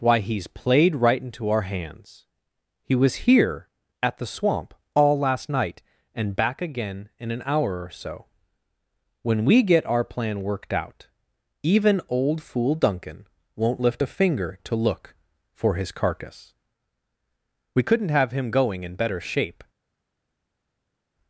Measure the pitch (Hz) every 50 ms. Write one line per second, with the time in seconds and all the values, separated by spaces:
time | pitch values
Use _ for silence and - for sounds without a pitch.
0 | 117 117 117 113 101 104 113 101 90 - _ - - 127 127 147 160 185 160 127
1 | 120 117 127 - 127 127 110 - 117 104 107 110 95 92 98 90 85 78 76 -
2 | - - - - _ _ _ _ _ _ _ _ _ _ _ _ _ _ 131 123
3 | 131 131 - - - - 262 247 131 90 76 76 - _ _ _ _ _ _ _
4 | - 123 - - 123 - - - 202 208 139 90 - - - _ _ _ _ 147
5 | 147 147 147 139 143 135 131 - - - 143 135 110 87 - - _ _ _ _
6 | _ _ _ 120 110 101 98 - 110 120 - - 180 165 135 120 110 101 95 98
7 | 104 104 _ _ 117 113 117 123 - 135 147 156 143 104 92 90 87 85 - -
8 | - 82 78 - - _ _ _ _ _ _ _ _ _ _ _ _ _ _ _
9 | _ _ _ _ _ 117 113 107 107 131 208 262 226 185 170 160 - 110 120 120
10 | 120 - - 123 117 110 104 101 95 101 104 - - _ 101 82 80 85 - _
11 | - _ _ _ _ _ _ _ _ _ _ _ - 156 196 214 202 214 202 190
12 | - _ 127 123 131 143 156 156 - - - 123 120 131 156 160 143 110 95 90
13 | - 85 80 82 - _ _ _ _ _ _ - 110 117 123 - 123 123 117 -
14 | 139 - - - 196 185 156 104 90 80 - _ _ - 117 113 113 117 - -
15 | - - _ _ _ _ _ _ _ _ _ _ - 110 90 92 95 - - -
16 | - 92 85 _ - 92 - - - _ _ _ _ _ _ _ _ _ _ _
17 | _ _ _ _ _ _ _ _ _ _ _ _ _ _ _ 127 123 - 226 226
18 | 220 165 147 147 135 120 127 135 131 117 107 131 131 113 95 92 90 87 90 92
19 | 113 113 98 85 - - - 147 113 85 - _ - _ _ _ _ _ _ _
20 | _ _ _ _ _ _ _ _ _ _ _ _ _ _ _ _ _ _ _ _
21 | _ _ _ _ _